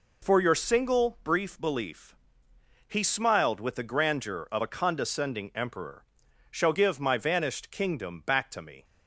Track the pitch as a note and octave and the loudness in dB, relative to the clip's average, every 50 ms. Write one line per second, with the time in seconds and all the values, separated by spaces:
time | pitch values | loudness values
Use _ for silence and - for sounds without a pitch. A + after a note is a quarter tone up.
0 | _ _ _ _ - - G3 F#3+ F#3 E3+ D#3+ - - - A#3 A#3+ C4 B3 B3+ B3 | _ _ _ _ 2 4 6 6 6 6 4 4 2 2 2 2 2 2 2 2
1 | A#3+ A#3+ - - - D3+ E3 F#3 G3+ F#3 - - D3+ D#3+ C#3+ B2 A2 E2 D#2 - | 2 2 -2 -6 -2 0 0 0 0 -4 -8 -6 -4 -2 -2 -2 -4 -6 -10 -16
2 | - - - _ _ _ _ _ _ _ - - _ _ _ _ _ _ - G#3+ | -20 -20 -20 _ _ _ _ _ _ _ -20 -20 _ _ _ _ _ _ -4 -2
3 | G3+ - - G3+ A3+ A#3 A3 F#3+ D#3 B2 A2 G2 G#2+ B2+ - C3 A#2+ A2 A#2+ C#3+ | -2 0 -2 0 2 4 4 4 4 2 0 0 -4 -4 -4 -4 -8 -2 0 0
4 | D#3 D#3 D3+ C#3 - G#2+ F#2+ E2+ D#2+ - A2 G#2+ A2 - - - F3 F3+ E3 C#3+ | 2 2 0 -2 -4 -6 -6 -6 -8 -4 -4 -4 -4 -4 -4 -2 0 0 0 0
5 | B2 - - - C#3+ C#3 B2 G#2+ G2 G2 _ A#2 B2 A#2+ - F#2+ E2+ C#2+ C#2 - | -4 -4 -2 -4 -4 -4 -4 -6 -8 -8 _ -6 -6 -6 -6 -10 -12 -12 -12 -18
6 | _ _ _ _ _ _ _ _ _ _ - - F3+ E3 D#3 - G3+ G3 D#3 C3 | _ _ _ _ _ _ _ _ _ _ -4 2 2 2 4 4 2 2 2 0
7 | C#3+ C3+ C3 A2+ - D3+ F3 F3+ D#3+ C3+ - - - _ - - G3 F#3+ E3+ A#2 | 0 0 0 0 0 0 0 0 -2 -2 -6 -8 -12 _ -6 -4 -2 -2 -2 -4
8 | G2 F2 F2 E2 - - C3+ C3+ C3 _ - F#2+ E2 D#2 C2+ C2+ - _ _ _ | -6 -8 -10 -8 -2 0 0 0 0 _ -12 -14 -14 -14 -18 -20 -20 _ _ _
9 | _ | _